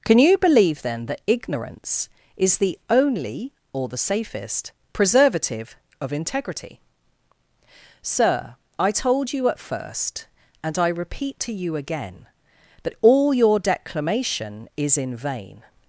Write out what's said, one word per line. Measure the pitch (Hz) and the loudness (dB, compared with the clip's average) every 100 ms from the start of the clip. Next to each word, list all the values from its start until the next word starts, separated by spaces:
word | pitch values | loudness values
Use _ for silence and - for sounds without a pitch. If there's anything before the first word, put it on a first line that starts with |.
"Can | - 226 | 6 6
you | 294 381 | 8 6
believe | 359 269 185 147 | 6 6 4 0
then | 120 117 | -6 -6
that | 117 - - | -6 -6 -2
ignorance | 240 - 139 117 - - - - _ _ | -2 -2 -6 -6 -12 -8 -8 -8 _ _
is | - 190 - | -2 0 2
the | 196 - - | -2 -2 0
only, | 240 285 220 110 135 254 _ _ | 2 2 0 -4 -8 -10 _ _
or | 135 127 | -6 -4
the | 123 | -6
safest, | - 202 220 101 107 - - _ _ | -4 -4 -4 -10 -8 -10 -10 _ _
preservative | - 196 247 277 180 - 110 113 - _ _ | 0 4 6 4 2 -4 -6 -10 -18 _ _
of | 135 | -6
integrity?" | 143 165 277 277 156 - - _ _ _ _ _ _ _ _ _ - - _ | -4 -4 -6 -6 -10 -12 -20 _ _ _ _ _ _ _ _ _ -20 -20 _
"Sir, | - - 220 127 120 - _ - | -6 0 2 0 -6 -18 _ -2
I | 190 | -2
told | 214 254 269 269 | 0 0 0 0
you | 269 254 | 0 -2
at | - | -2
first, | - 107 98 - - - - _ _ _ | -8 -8 -8 -8 -8 -10 -18 _ _ _
and | 160 160 | -6 0
I | 170 | 0
repeat | 170 175 - 277 - | -2 -6 -6 -8 -6
to | - | -8
you | 208 180 156 | -6 -4 -4
again, | 143 156 101 90 - _ _ _ _ - | -6 -8 -8 -12 -20 _ _ _ _ -10
that | - - | -10 4
all | 220 269 285 | 6 6 4
your | 254 226 214 | 4 4 4
declamation | 190 - - 160 151 226 254 - 107 104 113 | 0 -2 -4 -4 -2 -2 -4 -6 -8 -10 -12
is | - 147 143 | -4 -2 -2
in | 131 | -2
vain. | 120 143 127 101 101 - _ | -6 -6 -8 -10 -18 -20 _